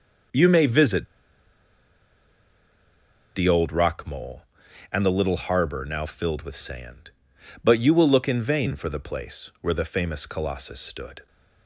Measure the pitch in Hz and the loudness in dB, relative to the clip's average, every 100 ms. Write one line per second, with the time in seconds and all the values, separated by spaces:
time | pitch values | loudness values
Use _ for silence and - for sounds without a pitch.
0 | _ _ _ 127 175 175 139 123 139 95 | _ _ _ 4 6 6 4 4 4 2
1 | - _ _ _ _ _ _ _ _ _ | -4 _ _ _ _ _ _ _ _ _
2 | _ _ _ _ _ _ _ _ _ _ | _ _ _ _ _ _ _ _ _ _
3 | _ _ _ - 90 85 82 78 85 - | _ _ _ 0 2 4 2 2 0 0
4 | - 69 60 64 _ _ _ - - 98 | -10 -10 -10 -14 _ _ _ -20 -6 0
5 | 95 92 95 87 - 90 80 71 69 76 | 0 2 0 0 0 0 0 -4 -8 -8
6 | 78 - 87 73 71 - - 64 60 60 | -8 -6 -6 -6 -8 -6 -6 -8 -14 -18
7 | - _ _ _ - - 113 117 123 165 | -20 _ _ _ -20 -2 2 4 4 4
8 | 156 135 131 120 113 151 131 - 80 71 | 6 4 2 -2 -2 -2 -2 -4 -6 -8
9 | - 67 62 - - _ 85 85 82 95 | -8 -10 -8 -12 -12 _ -4 -2 -2 -2
10 | 87 78 - - 76 69 - - - - | -4 -4 -6 -6 -6 -6 -8 -6 -8 -8
11 | 60 - _ _ _ _ | -14 -16 _ _ _ _